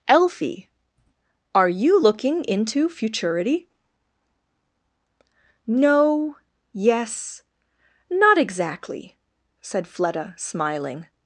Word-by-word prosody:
"Elfie! 355 +1 +2 0.8
Are 190 -2 +5
you 280 - +3
looking 265 - +2
into 220 +10 0
futurity?" 225 - -3 2.0
"No, 290 +4 +3 0.4
yes, 230 +2 -2 0.7
not 420 +3 +6
exactly," 185 - -4 0.4
said 185 -3 -6
Fleda 175 0 -5
smiling. 150 0 -6
225 Hz, 70 wpm, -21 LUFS, 180-300 Hz, 2.0 s, not